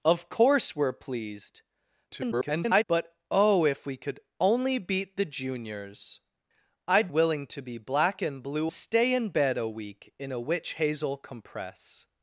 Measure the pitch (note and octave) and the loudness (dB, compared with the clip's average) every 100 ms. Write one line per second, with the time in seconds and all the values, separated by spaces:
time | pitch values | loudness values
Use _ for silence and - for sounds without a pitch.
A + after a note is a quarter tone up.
0 | D#3+ E3+ - - B3 C#4+ - D3 C#3 B2+ | 4 2 -2 4 4 6 0 0 -2 -2
1 | - B2 G#2+ G#2 - - _ _ _ _ | -8 -6 -6 -10 -14 -18 _ _ _ _
2 | _ - B3 - - D#3 E3+ G3+ - E3 | _ -8 -4 -2 -2 -2 4 2 4 0
3 | - _ _ F#3 G#3+ G3 D#3 C#3 C#3+ C3 | 0 _ _ 4 6 6 4 2 -6 -6
4 | C#3+ B2+ _ _ F#3+ B3 C4 C4 F3+ F#3+ | -6 -8 _ _ 2 4 2 -2 0 -2
5 | F#3+ - F3+ C3+ C3 B2+ A2 G#2 G2+ G2+ | -2 -4 -4 -4 -6 -6 -6 -8 -10 -12
6 | - - _ _ _ _ _ _ - F#3+ | -12 -14 _ _ _ _ _ _ 2 2
7 | F#3 D3 E3 D3+ C#3 C#3 B2+ A#2 A2 C#3 | 2 2 2 0 -4 -10 -10 -12 -2 2
8 | E3+ - E3 C3+ C#3 D3+ D#3+ - - A3+ | 2 0 -6 -6 -6 -2 -2 -2 0 2
9 | B3 B3+ A3 D#3 C#3 B2 A2+ A2 G#2 G2 | 2 0 0 0 0 0 -4 -6 -10 -12
10 | - _ C#3 B2 B2 E3+ - - D3+ D3+ | -20 _ -8 -6 -2 -4 -4 -2 -2 0
11 | D3 C#3 - B2 - A2 F#2 - - - | -4 -6 -10 -14 -12 -10 -10 -12 -16 -16
12 | - _ | -18 _